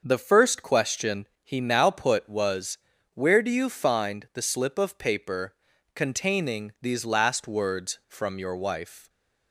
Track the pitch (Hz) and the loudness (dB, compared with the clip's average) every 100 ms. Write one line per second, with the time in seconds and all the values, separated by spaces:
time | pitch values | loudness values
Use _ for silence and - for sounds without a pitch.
0 | 127 127 - 202 247 - - 123 107 - | 2 0 6 6 6 0 2 2 2 -2
1 | 113 101 98 _ _ 131 123 120 170 185 | -4 -4 -8 _ _ -4 0 4 4 2
2 | 139 104 - 104 101 95 95 - _ _ | 0 0 0 -2 -2 -2 -8 -12 _ _
3 | _ - 143 208 233 247 262 - 143 113 | _ -2 4 4 4 -2 -2 0 0 0
4 | 101 104 - - - 127 131 - 196 - | -2 -6 -12 -8 -4 -2 -2 0 -2 -2
5 | 123 104 - 92 95 _ _ _ _ - | -2 -2 -4 -6 -6 _ _ _ _ -6
6 | 143 131 190 196 151 110 104 _ 123 120 | -4 -2 -2 -2 -2 -6 -8 _ -4 -4
7 | 113 110 117 - - 104 98 92 90 - | 0 2 2 0 -4 -2 -2 -2 -6 -12
8 | _ - 104 95 92 92 98 82 87 - | _ -6 -6 -4 -6 -4 -4 -6 -8 -16
9 | _ _ _ _ _ | _ _ _ _ _